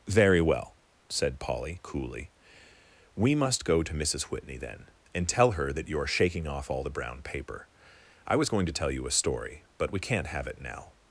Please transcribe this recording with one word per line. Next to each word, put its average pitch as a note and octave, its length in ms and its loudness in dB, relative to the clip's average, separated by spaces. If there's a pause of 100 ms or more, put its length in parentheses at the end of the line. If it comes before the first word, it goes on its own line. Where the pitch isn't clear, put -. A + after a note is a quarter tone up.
"Very G2 340 8
well," D2+ 360 0 (320)
said C#2 300 -2
Polly C2+ 420 -6
coolly; B1+ 500 -8 (840)
"we B2 180 4
must C3+ 320 0
go E2 160 4
to D#2+ 120 -4
Missus D2 360 -2
Whitney - 260 -8
then, A#1+ 320 -12 (260)
and F2 140 0
tell B2 240 6
her C#2 220 -2
that D#2+ 140 -4
you D2+ 120 -2
are C#2+ 60 -2
shaking E2+ 420 2
off C#2 220 -6
all C2+ 140 -2
the C#2 80 -4
brown B1+ 300 -8
paper. - 460 -10 (580)
I A#2 120 2
was D3+ 120 2
going G2 200 2
to D2 60 -2
tell C#2+ 180 0
you C2 160 -4
a - 40 -2
story, - 540 -2 (140)
but - 120 0
we G2 80 -2
can't F#2 280 -2
have D2+ 180 -6
it - 160 -10
now." A#1+ 320 -12 (180)